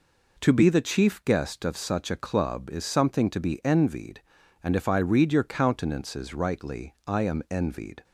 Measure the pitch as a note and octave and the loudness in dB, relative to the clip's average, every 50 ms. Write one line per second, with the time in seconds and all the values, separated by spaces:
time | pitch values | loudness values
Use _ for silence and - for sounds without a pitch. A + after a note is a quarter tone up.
0 | _ _ _ _ _ _ _ _ - D3+ C3+ B2 E3 F3+ D#3+ E3 - - - - | _ _ _ _ _ _ _ _ 2 4 6 8 6 6 6 4 0 2 2 2
1 | G3+ G#3 - - _ - A2 E2 D2+ - - _ - E2+ D#2 - - - F#2+ F2 | 2 2 2 -2 _ 2 2 2 0 -4 -8 _ -6 -6 -6 -6 -6 -4 -4 -4
2 | - - F2+ - - - - G#2+ D#2+ B1+ A#1+ B1+ C2 C2 C#2+ E2+ - - - D3 | -2 -6 -8 -8 -6 -2 0 0 0 0 -6 -8 -10 -8 -8 -8 -8 -2 0 0
3 | C#3 C3+ - C#3 A#2 G2 - F#2+ E2 F2 D2+ - - C3+ D3+ E3 D#3 G#2+ D2 A#1+ | 0 2 2 0 0 0 0 -2 -4 -4 -4 -2 0 2 2 4 2 2 0 -6
4 | G#1+ - - - _ _ _ _ _ _ _ _ - F2 F2+ F#2+ - - F#2+ F#2+ | -12 -14 -18 -20 _ _ _ _ _ _ _ _ -2 0 0 0 2 2 2 2
5 | F#2 F2 A2 B2+ D#3 D#3 D3 D3 B2+ _ - - C3+ B2+ A#2+ - - D#2 D2 C2+ | 2 4 4 4 4 4 2 0 0 _ -2 0 0 0 0 0 -2 -4 -4 -4
6 | C2 - - C#2+ C2 C2+ D2 D2 F2 F#2 F2 - - C#2+ C2+ A#1 B1+ D2 _ _ | -6 -8 -10 -10 -10 -10 -4 -4 -2 -2 -2 -6 -8 -10 -10 -10 -10 -14 _ _
7 | _ - G2+ G#2 G#2+ G2 E2 D#2 - _ F2+ F2+ F2+ E2 C#2+ - G#1+ G1+ - - | _ -4 -2 -2 0 0 -2 -4 -4 _ -2 -2 -2 -2 -4 -8 -12 -14 -14 -18
8 | _ _ | _ _